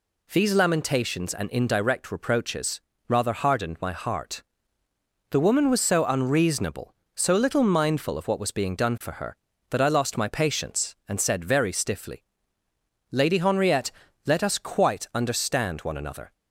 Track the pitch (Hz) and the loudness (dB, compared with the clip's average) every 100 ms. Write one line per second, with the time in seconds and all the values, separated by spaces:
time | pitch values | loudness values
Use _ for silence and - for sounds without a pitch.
0 | _ _ _ 180 208 196 180 160 - 135 | _ _ _ 0 2 4 4 2 0 -2
1 | 113 90 87 - 104 123 123 107 107 127 | -2 -4 -6 -6 -4 0 2 2 2 -2
2 | - 92 - 120 - 69 - - _ _ | -4 -8 0 0 0 -6 -6 -8 _ _
3 | - 120 120 - 143 131 85 82 92 87 | 0 0 2 0 0 0 -2 -4 -6 -4
4 | - 92 58 - _ _ _ _ _ _ | -4 -6 -6 -14 _ _ _ _ _ _
5 | _ _ _ 143 170 269 277 254 - 175 | _ _ _ 2 4 4 4 2 2 2
6 | 147 131 127 151 165 143 87 - - _ | 2 0 2 4 2 2 -4 -4 -16 _
7 | _ - - 185 262 294 226 170 151 156 | _ -4 2 2 4 4 4 4 2 0
8 | - 76 - 104 107 - 95 92 120 117 | -4 -6 -4 -4 -2 -2 -2 0 -2 -2
9 | - - 60 - _ _ _ 123 139 151 | -8 -10 -12 -12 _ _ _ 0 2 2
10 | 135 - 104 - 156 - - - - - | 0 -2 -4 0 0 0 -6 -6 -6 -10
11 | - 101 - 98 85 139 107 - - 101 | -8 -2 0 -2 2 2 2 -2 -4 -6
12 | - 64 _ _ _ _ _ _ _ _ | -8 -14 _ _ _ _ _ _ _ _
13 | _ 123 151 185 185 190 190 139 - - | _ 0 2 2 2 2 2 2 -2 -12
14 | _ _ - 160 - - - - 170 104 | _ _ -2 0 0 -4 -4 2 2 2
15 | - 117 120 117 - 135 104 78 82 73 | -6 -2 -2 -2 -2 -2 -2 -4 -6 -6
16 | 71 71 60 _ _ | -8 -10 -16 _ _